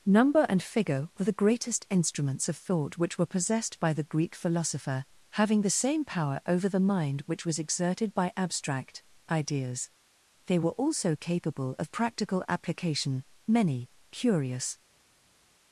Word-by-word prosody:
Number 245 +9 +7
and 185 -4 +3
figure 160 - -1
were 190 - 0
the 220 0 0
greatest 230 +2 +3
instruments 160 -6 +1
of 170 - -3
thought 160 -4 -2
which 170 +2 -1
were 175 - +3
possessed 225 +5 0
by 165 -2 +2
the 155 -1 -4
Greek 160 +3 0
philosopher; 150 -6 -2 0.3
having 215 0 +4
the 200 - +1
same 285 - +3
power 150 - -2
over 180 +3 +2
the 190 0 +1
mind 165 -8 +1
which 165 -1 -4
was 165 -1 -1
exerted 180 +6 0
by 185 -3 +1
abstract 150 -7 -3 0.3
ideas, 140 -5 -2 0.6
they 180 - +3
were 165 +3 0
also 240 - +1
capable 160 -7 -3
of 155 - -6
practical 225 -5 -1
application. 155 -6 -2 0.2
Many 170 - +2 0.2
curious 140 - 0
175 Hz, 145 wpm, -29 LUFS, 150-205 Hz, 0.6 s, Number